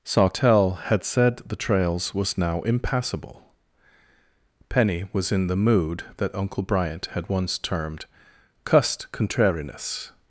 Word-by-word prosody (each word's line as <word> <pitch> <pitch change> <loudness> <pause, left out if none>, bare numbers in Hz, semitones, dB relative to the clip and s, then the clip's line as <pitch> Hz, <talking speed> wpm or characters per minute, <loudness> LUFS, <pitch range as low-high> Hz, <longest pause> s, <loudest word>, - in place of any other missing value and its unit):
Sawtell 100 0 +4
had 105 -5 +1
said 125 -1 +3
the - - -9
trails 90 -4 0
was 100 +1 -1
now 85 -2 -1
impassable. 125 +2 -3 1.2
Penny 100 -7 +1
was 95 -3 -1
in 95 -3 +1
the 90 - -1
mood 95 -6 +2
that - - -3
Uncle 100 0 -4
Bryant 90 -4 -2
had 90 -1 -7
once 95 -2 -1
termed 80 -4 -5 0.6
"cussed - - +3
contrariness." 75 -5 -1
95 Hz, 120 wpm, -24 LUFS, 85-105 Hz, 1.2 s, Sawtell